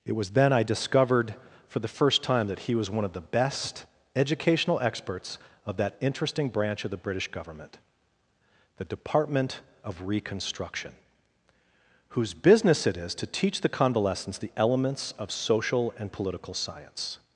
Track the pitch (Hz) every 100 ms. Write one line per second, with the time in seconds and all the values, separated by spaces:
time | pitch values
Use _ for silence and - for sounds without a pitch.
0 | - 110 95 117 139 127 113 107 - 135
1 | 127 123 113 101 - - _ 123 110 -
2 | 143 - - 127 104 92 - 117 104 107
3 | 101 87 - 117 131 - - - - _
4 | _ 127 139 123 - 165 - 170 120 -
5 | - 92 - - - _ - 98 101 -
6 | 131 139 156 - 139 107 104 104 104 95
7 | 101 92 - 92 80 78 76 - _ _
8 | _ _ _ _ _ _ _ _ 95 -
9 | - 156 151 139 131 - - _ 110 87
10 | 92 104 - 98 - - 87 - - -
11 | _ _ _ _ _ _ _ _ _ _
12 | _ - 110 - 165 220 202 147 - 87
13 | 87 - 107 - 196 - 156 - 131 117
14 | 98 92 - - 104 - 113 127 135 139
15 | - - 104 - - 113 - 127 117 -
16 | 104 - 95 90 - 87 - 73 73 -
17 | - - _